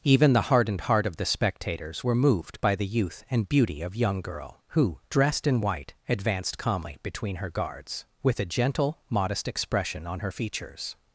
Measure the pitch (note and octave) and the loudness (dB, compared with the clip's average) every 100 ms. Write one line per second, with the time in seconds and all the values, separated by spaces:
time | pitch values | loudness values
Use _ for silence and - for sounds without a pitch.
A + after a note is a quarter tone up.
0 | C#3+ C3+ D3 A#2+ - B2+ G#2+ F#2+ - A2 | 6 6 8 6 4 2 4 -2 2 2
1 | G2+ E2 F#2 - G2+ - - E2 D#2 - | 2 -4 -4 0 0 -2 -6 -6 -8 -4
2 | B2 A#2+ C#3 G2 - - G#2 F#2+ G2 A2+ | 0 4 4 4 -2 -2 0 0 0 0
3 | F#2 - - B2 G2+ C#3+ A2 D2+ F2 G#2+ | -2 -4 -2 -2 2 2 2 0 -6 0
4 | A2 G2 F#2 E2 C#2 - _ D#3+ A2+ D#2+ | 0 0 -6 -10 -12 -16 _ 2 2 0
5 | _ C#3 C#3+ - D3+ B2 G2+ D#2+ C#2 - | _ 2 2 2 0 0 0 -4 -10 -14
6 | - G#2 G2 F#2+ - - B2 F#2+ E2+ - | -4 -2 0 -2 -4 -4 -2 -2 -4 -10
7 | G2 - G#2 F2 F#2 F2+ D#2+ C#2 - - | -10 -6 -6 -4 -4 -4 -4 -6 -12 -14
8 | - _ C3+ - F#2 B2 B2 C3 C#3+ - | -14 _ 0 0 -2 0 0 2 -2 -2
9 | _ G#2 F#2+ G2+ - - - G#2 F#2 F2+ | _ 0 0 -2 -4 -6 -2 -2 -2 -6
10 | E2+ F2+ G2+ - A2 - - - - - | -6 -6 -6 -4 -6 -6 -10 -12 -12 -14
11 | _ | _